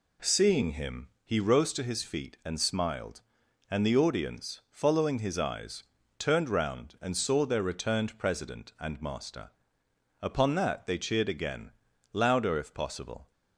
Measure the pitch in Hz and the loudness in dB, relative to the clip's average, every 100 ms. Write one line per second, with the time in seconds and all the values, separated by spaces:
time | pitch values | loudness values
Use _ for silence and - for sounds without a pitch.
0 | _ _ - - 101 180 82 76 69 62 | _ _ -2 4 6 4 0 -2 -6 -6
1 | - _ _ 110 101 131 156 - 123 110 | -12 _ _ 0 6 4 4 -4 -4 -6
2 | - 80 65 - 82 80 - 95 85 73 | -4 -6 -8 -12 -8 -2 0 0 -2 -2
3 | 55 - _ _ _ _ _ 101 107 123 | -10 -16 _ _ _ _ _ 2 4 6
4 | 165 113 67 60 - - _ - 147 156 | 4 2 -4 -6 -12 -14 _ 0 2 4
5 | 156 127 104 87 73 55 55 - - _ | 2 0 -2 -2 -2 -4 -10 -14 -18 _
6 | _ _ - 160 151 95 73 64 58 - | _ _ 2 2 2 0 0 -4 -12 -10
7 | 92 90 - 135 139 117 92 90 - 110 | -6 -4 2 2 2 0 0 -2 -2 0
8 | 107 - 98 85 64 58 - _ 78 71 | 0 -2 -2 -2 -6 -12 -16 _ -8 -6
9 | 76 62 - 62 52 _ _ _ _ _ | -6 -8 -12 -14 -18 _ _ _ _ _
10 | _ _ 98 - 135 160 156 - - 90 | _ _ -6 2 2 2 0 -2 -4 -4
11 | - 110 101 78 80 64 55 _ _ _ | 0 0 0 -2 -4 -6 -12 _ _ _
12 | _ 98 117 127 107 76 - - 76 - | _ 0 4 4 2 0 -2 -6 -6 -6
13 | 64 57 - _ _ | -12 -14 -16 _ _